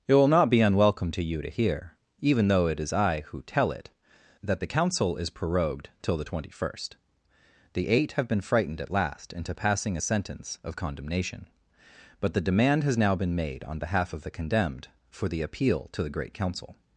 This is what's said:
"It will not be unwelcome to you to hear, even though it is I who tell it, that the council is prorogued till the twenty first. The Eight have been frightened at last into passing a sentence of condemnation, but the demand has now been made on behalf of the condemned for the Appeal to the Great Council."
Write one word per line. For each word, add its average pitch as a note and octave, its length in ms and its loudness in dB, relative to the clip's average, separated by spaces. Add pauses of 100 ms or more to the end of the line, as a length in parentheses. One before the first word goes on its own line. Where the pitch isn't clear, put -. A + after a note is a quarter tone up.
"It C3+ 80 6
will C#3 120 8
not D#3 220 6
be A2+ 120 6
unwelcome G2+ 500 4
to F2 120 -4
you D#2+ 200 -2
to - 60 -6
hear, - 460 -2 (260)
even B2+ 260 4
though F#2+ 180 4
it D#2+ 140 0
is D2+ 120 -4
I F2 360 0
who C2+ 160 -10
tell A#2+ 280 0
it, - 200 -12 (500)
that G2 180 -2
the F2 80 -4
council D3 500 0
is E2+ 120 -4
prorogued E2 600 -2 (120)
till F2 160 -2
the D2+ 80 -6
twenty D#2 260 -6
first. - 460 -8 (800)
The F#2 140 -4
Eight C#3 260 2
have C3 140 -2
been G#2 140 0
frightened D#2+ 380 0
at C#2 120 -8
last F2+ 420 -2
into E2+ 200 -6
passing G#2 440 -2
a D#2 40 -4
sentence - 640 -4
of - 120 -8
condemnation, D2+ 720 -6 (720)
but F#2+ 140 0
the G2 80 2
demand A#2+ 420 4
has C3+ 120 0
now G2+ 200 4
been F2+ 180 0
made D2+ 300 -4
on D#2 160 -8
behalf F2 340 -2
of D#2 80 -10
the - 80 -10
condemned D#2+ 580 -2 (220)
for - 180 -6
the E2 140 -2
Appeal F#2 520 -2
to F2+ 100 -2
the D2 100 -6
Great D2+ 200 -6
Council." - 420 -6 (200)